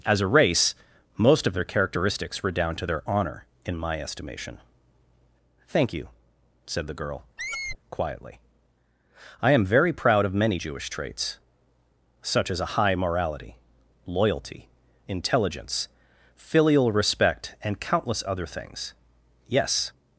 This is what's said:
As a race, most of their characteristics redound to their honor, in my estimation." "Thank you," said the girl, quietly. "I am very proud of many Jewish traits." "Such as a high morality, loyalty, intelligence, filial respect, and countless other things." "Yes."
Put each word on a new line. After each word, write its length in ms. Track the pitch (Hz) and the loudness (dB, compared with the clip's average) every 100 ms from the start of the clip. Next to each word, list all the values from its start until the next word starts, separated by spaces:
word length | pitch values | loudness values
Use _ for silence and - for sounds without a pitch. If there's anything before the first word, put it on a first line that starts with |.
As 140 | 113 104 | 2 2
a 80 | 95 | 4
race, 460 | 139 110 85 - - _ _ _ - | 4 4 2 0 -2 _ _ _ 2
most 280 | 113 151 | 4 4
of 80 | 123 | 2
their 120 | 92 | -2
characteristics 800 | 85 107 95 90 98 - 82 - | -2 0 0 0 -2 -2 -8 -4
redound 340 | 98 85 82 80 | -4 -2 -2 -4
to 80 | 85 | -4
their 160 | 78 | -4
honor, 400 | - 101 87 60 - _ | -2 -2 -2 -6 -18 _
in 100 | - | -8
my 240 | 82 82 78 | -4 -4 -4
estimation." 600 | 69 - 76 52 - 60 _ _ _ _ _ _ _ _ _ _ _ | -6 -10 -12 -10 -12 -14 _ _ _ _ _ _ _ _ _ _ _
"Thank 240 | 170 131 | 0 0
you," 160 | 82 60 _ _ _ _ _ | -2 -10 _ _ _ _ _
said 220 | - - 76 | -8 -6 -6
the 60 | |
girl, 320 | 76 73 69 - - 1077 1077 1077 1017 _ | -6 -6 -8 -12 -12 -10 -8 -8 -10 _
quietly. 500 | - 82 58 - - _ _ _ _ _ _ _ _ - - | -6 -4 -6 -14 -20 _ _ _ _ _ _ _ _ -20 0
"I 100 | 120 | 4
am 140 | 139 95 | 4 6
very 260 | 120 175 | 6 4
proud 320 | 147 123 104 | 2 4 6
of 100 | 101 | 4
many 240 | 98 110 | 2 2
Jewish 340 | 87 80 69 - | 0 -4 -8 -8
traits." 480 | - 67 - - - _ _ _ _ _ _ _ _ | -8 -8 -6 -8 -8 _ _ _ _ _ _ _ _
"Such 300 | - 120 95 | -2 -2 0
as 80 | 87 | -4
a 180 | 87 - | -2 2
high 160 | 104 | 2
morality, 640 | 90 90 87 85 76 55 - _ _ _ _ | 2 0 0 -2 -6 -12 -20 _ _ _ _
loyalty, 640 | - 90 107 76 - - - _ _ _ - | -6 0 2 0 -6 -16 -18 _ _ _ -8
intelligence, 800 | 92 - 135 95 82 - - - _ _ _ _ | -6 0 2 0 -4 -8 -8 -8 _ _ _ _
filial 560 | _ - 160 156 143 123 | _ 0 4 6 6 4
respect, 640 | 104 - - 95 73 - - | 4 2 4 2 2 -12 -8
and 180 | 107 101 | -6 -6
countless 420 | - 175 - 107 95 | -2 -2 0 -4 -4
other 180 | 92 | -4
things." 480 | 82 - - - - - _ _ _ _ - | -4 -8 -12 -14 -14 -16 _ _ _ _ -2
"Yes." 460 | 127 - - - _ _ | 0 0 -4 -4 _ _